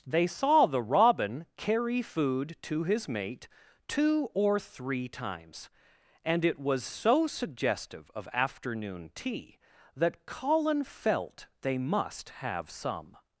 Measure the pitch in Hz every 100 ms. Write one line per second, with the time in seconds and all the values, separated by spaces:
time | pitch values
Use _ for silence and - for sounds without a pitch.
0 | - 160 170 - 277 311 214 131 110 151
1 | 233 160 101 127 165 - - 226 240 247
2 | 240 165 139 131 147 165 - 156 165 220
3 | 185 110 98 127 - - - _ - -
4 | 302 311 277 190 202 202 - - 127 131
5 | 127 - 117 87 82 - - _ _ _
6 | _ _ 156 170 165 143 139 135 - -
7 | 214 302 320 - 190 127 127 101 - 82
8 | 73 110 92 123 135 - 127 113 104 92
9 | 80 - 262 214 - _ _ - - -
10 | 170 - - - 262 320 302 294 277 -
11 | 226 139 87 - - _ 135 131 131 202
12 | 113 - - - 131 87 80 - 139 92
13 | 78 - _ _